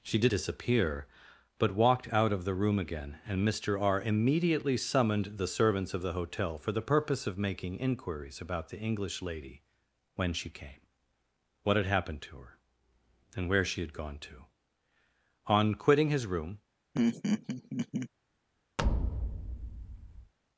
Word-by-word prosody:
She 115 Hz, -, +1 dB
did 120 Hz, +3 st, +5 dB
disappear, 80 Hz, -, 0 dB, 0.5 s
but 110 Hz, -4 st, +2 dB
walked 120 Hz, +1 st, +4 dB
out 110 Hz, -1 st, +4 dB
of 90 Hz, -3 st, -2 dB
the 100 Hz, -1 st, -1 dB
room 105 Hz, +1 st, +2 dB
again, 75 Hz, -4 st, -6 dB
and 100 Hz, 0 st, -1 dB
Mister 105 Hz, -1 st, +1 dB
R, 100 Hz, -1 st, +2 dB
immediately 140 Hz, +5 st, +2 dB
summoned 105 Hz, -6 st, +1 dB
the 90 Hz, -1 st, -1 dB
servants 95 Hz, -3 st, +2 dB
of 95 Hz, -, -2 dB
the 95 Hz, -1 st, -3 dB
hotel, 85 Hz, -2 st, -3 dB
for 110 Hz, -, -3 dB
the 110 Hz, 0 st, -2 dB
purpose 140 Hz, -2 st, +1 dB
of 100 Hz, -3 st, -3 dB
making 95 Hz, -2 st, -3 dB
inquiries 90 Hz, -, -4 dB
about 85 Hz, -2 st, -5 dB
the -, -, -11 dB
English 105 Hz, -4 st, -3 dB
lady, 80 Hz, -7 st, -9 dB, 0.5 s
when 90 Hz, -2 st, -1 dB
she 85 Hz, -, -4 dB
came, -, -, -15 dB, 0.8 s
what 100 Hz, 0 st, +4 dB
had 105 Hz, -3 st, +3 dB
happened 90 Hz, -6 st, 0 dB
to -, -, -13 dB
her, -, -, -20 dB, 0.7 s
and 90 Hz, -2 st, -4 dB
where 95 Hz, -1 st, +4 dB
she -, -, -2 dB
had -, -, -6 dB
gone 75 Hz, -2 st, -9 dB
to, -, -, -15 dB, 1.0 s
on 105 Hz, 0 st, +5 dB
quitting 150 Hz, +5 st, +5 dB
his 140 Hz, -5 st, +1 dB
room? 90 Hz, +1 st, -5 dB
100 Hz, 140 wpm, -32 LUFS, 90-110 Hz, 1.0 s, did